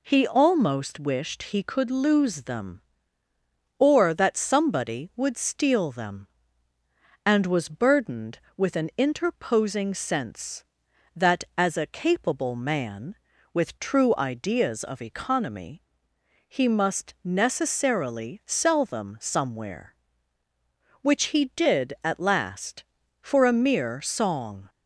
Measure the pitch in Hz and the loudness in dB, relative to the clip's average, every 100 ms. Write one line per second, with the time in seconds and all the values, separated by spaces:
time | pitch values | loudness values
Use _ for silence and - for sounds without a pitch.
0 | - 277 262 233 311 349 175 139 135 - | 2 2 4 4 6 6 2 0 -4 -6
1 | 143 131 156 - - 202 - - 247 262 | -2 -2 -4 -10 -4 -4 -2 -2 -2 0
2 | 285 302 277 151 127 117 98 87 _ _ | 2 4 2 -2 -8 -6 -8 -14 _ _
3 | _ _ _ _ _ _ _ _ 277 277 | _ _ _ _ _ _ _ _ 6 6
4 | 175 165 190 - - 269 320 151 117 117 | 4 4 0 0 2 2 4 0 -4 -6
5 | 160 - 269 233 - - 285 240 160 120 | -10 -4 -4 -2 -8 -2 2 2 0 -6
6 | 107 98 98 _ _ _ _ _ _ _ | -8 -10 -16 _ _ _ _ _ _ _
7 | _ _ 202 208 185 180 - 151 247 285 | _ _ 2 2 4 0 0 0 4 4
8 | 226 117 110 - _ - 185 170 160 - | 0 -8 -8 -12 _ -4 -2 -2 -4 0
9 | 277 302 349 - - 226 214 208 196 185 | 0 0 -4 -6 0 0 2 -2 -4 -6
10 | - 160 117 - - - _ _ _ _ | -4 -4 -4 -10 -14 -14 _ _ _ _
11 | _ 165 180 175 - - 175 165 151 - | _ 2 2 2 -2 -2 0 0 -6 -2
12 | 330 349 - 139 127 120 127 151 117 101 | 0 0 0 -2 -4 -2 -2 -2 -4 -8
13 | 135 - _ _ _ 170 165 - - 277 | -12 -14 _ _ _ -2 -2 -4 -2 2
14 | 254 - 135 123 180 247 165 110 - 131 | 4 2 -2 -4 -2 0 0 -2 -8 -10
15 | 113 - - 262 175 101 87 156 _ _ | -10 -12 -2 -2 -2 -8 -12 -16 _ _
16 | _ _ _ _ _ - 247 214 196 - | _ _ _ _ _ 0 2 2 0 -2
17 | - _ 180 185 240 - 330 - 269 220 | -10 _ -4 0 0 0 -4 0 0 0
18 | 131 117 113 190 - - 330 311 262 113 | -2 -6 -10 -12 -8 0 2 2 0 -4
19 | 101 110 - 165 135 110 107 80 - _ | -8 -10 -4 -2 -2 -6 -8 -10 -16 _
20 | _ _ _ _ _ _ _ _ _ _ | _ _ _ _ _ _ _ _ _ _
21 | 277 285 - 311 269 - 330 160 127 - | 0 0 0 0 -2 0 2 2 -2 -4
22 | 160 - 185 185 98 98 - - _ _ | -4 -2 0 0 -2 -8 -14 -16 _ _
23 | _ _ - 277 247 233 262 226 120 123 | _ _ 0 4 4 4 2 0 -2 -6
24 | - - 202 151 113 98 98 _ | -8 -2 -2 -2 -6 -12 -18 _